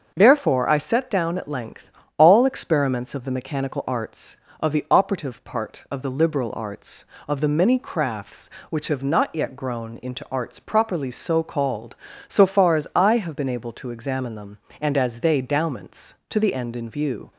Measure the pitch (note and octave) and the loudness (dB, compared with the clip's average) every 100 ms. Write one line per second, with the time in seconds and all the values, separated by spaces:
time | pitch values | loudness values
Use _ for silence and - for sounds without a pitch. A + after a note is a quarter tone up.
0 | _ - G#3+ D4 E3+ C3+ - D3 - A#3 | _ 6 6 6 2 0 2 0 0 -2
1 | - F#3+ E3 F3 - C#3 A2+ - - _ | 0 -2 0 -4 -4 -6 -8 -14 -20 _
2 | _ - D#3 G#3+ C4 C4 - D3+ C#3 B2+ | _ 6 8 8 4 0 0 2 2 0
3 | B2+ C#3 B2 B2+ - C#3+ C3+ - - B2 | -4 -6 -4 -4 -4 -4 -4 -4 -4 -4
4 | A2 - - - _ - D3+ D3 - E3+ | -4 -10 -18 -20 _ -4 -2 0 4 4
5 | G3 - C#3 - - B2 G#2+ - - C3 | 4 -4 -4 -10 -8 -6 -6 -10 -10 -6
6 | C3 C3 D#3+ C#3+ A#2+ - G#2+ G2+ - - | -4 2 2 2 -4 -4 -6 -8 -14 -18
7 | - - - C#3+ D3 D3+ G3+ B3+ - E3+ | -18 -18 -6 -2 0 2 4 2 -2 -4
8 | C3+ G#2+ - - - - - D#3 - C#3 | -2 -4 -10 -18 -18 -20 -6 -6 -2 -2
9 | C3+ E3 C4+ D#3+ C3 B2+ C3 A#2+ A2+ A#2 | 0 0 0 -2 -4 -4 -6 -4 -8 -8
10 | C3 B2 - C3 A#2 - - G#3+ A3 E3+ | -8 -8 -6 -6 -6 -12 0 0 2 -2
11 | C3 - - E3 D#3+ D3 C#3 A2 A#2 - | -4 -6 0 0 0 -2 -2 -4 -10 -18
12 | - - - - F#3+ - F3+ D#3 D3+ - | -20 -20 -4 4 6 6 4 2 0 2
13 | G3 A#3 F3 C#3+ C3+ B2 A#2 - B2 A#2 | 4 2 -2 -4 -4 -4 -6 -10 -10 -6
14 | A#2 C3 B2 A2 G2+ G2+ _ - D3 C#3 | -4 -4 -4 -8 -12 -16 _ -4 0 2
15 | B2+ A#2 D#3+ D3 B2+ D3 E3 A2+ - - | 0 0 0 0 0 0 0 -4 -10 -16
16 | - - _ G#3+ G#3 C3 A#2+ A#2+ A#2 C#3+ | -18 -20 _ 0 0 0 -6 -6 -8 -4
17 | D3 A2+ - | -4 -4 -8